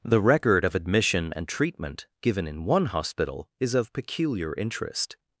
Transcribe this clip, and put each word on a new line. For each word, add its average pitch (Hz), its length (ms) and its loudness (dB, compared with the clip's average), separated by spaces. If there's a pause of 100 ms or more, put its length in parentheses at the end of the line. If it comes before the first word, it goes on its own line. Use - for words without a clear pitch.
The 113 160 4
record 104 460 4
of 90 80 0
admission 90 640 0
and 82 120 -6
treatment 80 600 -6 (160)
given 95 240 0
in 78 180 -8
one 160 220 2
hospital 78 600 -4 (120)
is 127 160 0
of 120 180 0
peculiar 120 600 -4
interest. - 600 -6 (240)